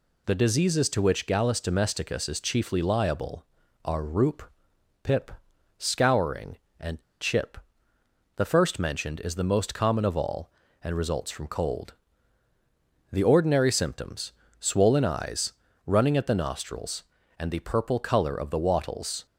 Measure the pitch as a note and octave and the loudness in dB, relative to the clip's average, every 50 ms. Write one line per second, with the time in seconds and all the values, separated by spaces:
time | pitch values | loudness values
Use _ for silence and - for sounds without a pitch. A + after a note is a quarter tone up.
0 | _ _ _ _ _ - G2 F#2 A#2+ A2+ G#2 C#3 F3+ F#3+ D#3+ D#3 C#3 - - G#2+ | _ _ _ _ _ -2 2 2 4 2 4 4 2 2 2 2 0 0 0 4
1 | G2 F#2+ F2+ - - - F#2+ G2+ A2+ A#2+ A2+ - - - F2+ F#2+ G#2 G#2 - - | 4 4 4 2 0 0 0 2 2 2 0 0 -2 0 2 2 2 0 -2 -6
2 | E2+ - B1+ B1 - - - - - - - A#2+ A2 - F#2+ F2+ E2+ F2+ G#2+ A#2 | -6 -6 -6 -6 -6 -6 -6 -6 -6 0 0 0 0 0 0 0 2 2 2 2
3 | A2 F2 D2+ C#2 A#1+ - - - _ _ _ _ _ _ _ _ _ - D#2+ D#2 | 2 0 0 -2 -4 -8 -8 -12 _ _ _ _ _ _ _ _ _ -4 -4 -2
4 | D#2 D2+ D2+ F#2+ B2+ D3+ - - - - _ _ _ _ _ _ _ _ _ _ | -4 -2 2 2 2 2 0 -6 -18 -20 _ _ _ _ _ _ _ _ _ _
5 | _ - C#3 - - - - - _ _ _ _ _ _ _ _ - - - - | _ -2 -2 -2 -2 -8 -20 -20 _ _ _ _ _ _ _ _ -6 -6 0 2
6 | B2+ B2+ C3 A2 F2 D2 C2 - G#1+ - - _ _ _ _ _ - E2+ E2 - | 2 4 4 2 2 0 -4 -8 -10 -14 -16 _ _ _ _ _ -8 -6 -6 -8
7 | _ _ _ _ - - - A2+ - - - - - _ _ _ _ _ _ _ | _ _ _ _ -4 0 0 0 0 -2 -12 -20 -20 _ _ _ _ _ _ _
8 | _ _ _ _ _ _ _ - G2+ - - E3 F3+ F3 - - F2 D#2 D2 - | _ _ _ _ _ _ _ -4 -2 2 4 4 4 4 0 -2 -2 -2 -2 -4
9 | - D2+ D#2 E2 - F2 E2 F#2 F2+ F#2 G2+ A2 A2+ - - - A2 A2 A2+ A2 | -6 -6 -8 -6 -6 -6 -4 -2 0 2 2 2 0 -2 -4 0 0 0 2 2
10 | G#2 G2+ E2+ E2 - - - - - _ _ _ _ _ _ _ - E2+ E2+ E2+ | 0 0 0 0 -2 -2 -6 -8 -10 _ _ _ _ _ _ _ -6 -4 -2 -2
11 | E2 D#2+ E2 B1+ - - - - D#2 D2+ - - F2 D2 B1 - - - - _ | 0 -2 -2 -4 -4 -8 -10 -10 -10 -6 -4 -2 -2 -2 -2 -4 -8 -14 -20 _
12 | _ _ _ _ _ _ _ _ _ _ _ _ _ _ _ _ _ _ _ _ | _ _ _ _ _ _ _ _ _ _ _ _ _ _ _ _ _ _ _ _
13 | _ _ - G2 F#2+ G2+ C#3 F3 D#3+ D#3+ D3 C3+ C3 C3 - - F2+ D2 - - | _ _ -2 2 4 6 6 6 6 4 2 4 4 2 2 0 -2 -4 -4 -8
14 | - - - - - - _ _ _ _ _ _ - - - G2+ G2 A2 C3 D3 | -10 -12 -10 -12 -12 -14 _ _ _ _ _ _ -6 -2 4 6 6 6 6 4
15 | C3 F#2 C#2 - - - A#1+ - - - _ _ _ _ _ _ _ - F#2+ G#2 | 2 0 -2 -4 -6 -8 -6 -6 -6 -6 _ _ _ _ _ _ _ 2 2 4
16 | A#2+ C#3+ D3 C#3+ - - A#2 F#2 D#2 C#2 C2+ - - - - A#1+ - - - - | 4 4 2 2 2 0 0 0 0 -2 -4 -8 -8 -10 -10 -10 -8 -8 -10 -10
17 | - _ _ _ _ _ _ - E2 E2+ E2 E2 - - - A2+ - - B2+ A#2+ | -12 _ _ _ _ _ _ -8 -6 -4 -4 -4 -4 -2 -2 -2 0 0 -4 -4
18 | - - B2+ A2 E2+ D2 - - D2 D2 D#2+ D#2+ E2 F#2 F2+ D#2+ D2+ - - - | 0 2 2 2 2 2 -2 -4 -4 -4 -2 0 2 2 2 2 0 -4 -10 -8
19 | - - - - - _ _ | -8 -8 -8 -10 -12 _ _